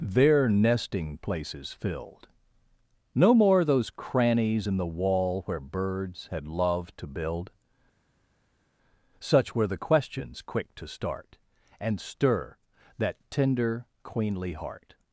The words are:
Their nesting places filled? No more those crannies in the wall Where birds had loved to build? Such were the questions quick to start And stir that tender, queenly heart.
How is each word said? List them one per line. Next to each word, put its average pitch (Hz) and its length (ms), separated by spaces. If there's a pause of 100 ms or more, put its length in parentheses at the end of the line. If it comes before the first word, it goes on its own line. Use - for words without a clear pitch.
Their 131 460
nesting 104 680
places 76 540
filled? - 540 (840)
No 196 220
more 196 280
those 139 280
crannies 117 760
in 98 120
the 87 100
wall 92 580
Where 85 140
birds 95 720
had 76 160
loved 87 520
to 85 80
build? 82 440 (1700)
Such - 360
were 110 140
the 87 120
questions 104 640
quick - 340
to - 100
start - 520 (420)
And 104 200
stir 92 560 (420)
that 101 180 (140)
tender, 120 560 (160)
queenly 98 500
heart. 76 440 (160)